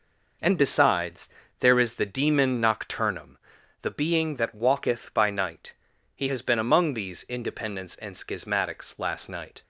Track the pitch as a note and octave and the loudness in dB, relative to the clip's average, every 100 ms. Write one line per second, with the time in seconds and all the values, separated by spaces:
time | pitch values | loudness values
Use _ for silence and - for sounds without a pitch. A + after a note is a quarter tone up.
0 | _ _ _ _ F3 F3 C#3 - C#3 F2+ | _ _ _ _ 0 4 2 4 4 4
1 | F2 F2 - - _ _ B2+ B2 A#2+ - | -2 -8 -20 -20 _ _ 4 6 2 0
2 | G#2 C3 D3 D3 C3+ B2 A2+ A2 - - | -4 0 2 4 2 2 0 0 -6 -2
3 | A2 F2 C#2+ C#2 _ _ _ _ A2 G#2 | -2 -2 -12 -20 _ _ _ _ -8 -2
4 | D#3 E3 D#3+ C3 A2+ G#2 A#2+ C3+ B2+ A#2 | 0 0 0 -2 -4 0 2 2 0 -2
5 | - - G#2 G2+ F2+ E2 - _ _ _ | -2 0 0 0 -4 -6 -20 _ _ _
6 | _ _ C3+ C3 - A#2 A2+ D#3+ E3+ A#2+ | _ _ -4 -2 0 0 4 4 2 -4
7 | F#2+ F2 - B2 A2 - A2 G2 F#2+ - | -8 -10 -8 -6 -6 -6 -6 -6 -10 -10
8 | G#2+ F#2 - F#2+ - G2+ F2+ - - - | -10 -10 -8 -8 -2 -2 -2 -6 -14 -6
9 | F2+ E2 - F2+ D#2+ - | -6 -6 -8 -10 -10 -16